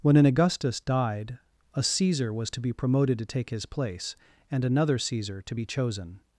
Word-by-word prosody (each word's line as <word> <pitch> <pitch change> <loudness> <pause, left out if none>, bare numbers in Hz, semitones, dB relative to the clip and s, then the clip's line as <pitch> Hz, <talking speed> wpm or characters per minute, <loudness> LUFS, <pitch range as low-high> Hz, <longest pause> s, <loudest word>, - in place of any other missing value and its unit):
When 145 -2 +7
an 145 -1 +10
Augustus 140 -3 +3
died, 125 -3 -2 0.4
a 135 - 0
Caesar 135 - +2
was 115 0 -4
to - - -6
be 125 -1 -2
promoted 130 0 +2
to 115 - -5
take 120 +3 -5
his 110 -3 -5
place 115 - -5 0.3
and 130 -2 -1
another 140 +2 +3
Caesar 105 -4 -4
to 120 - -8
be 115 -1 -5
chosen. 100 -7 -4
125 Hz, 190 wpm, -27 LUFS, 110-135 Hz, 0.4 s, an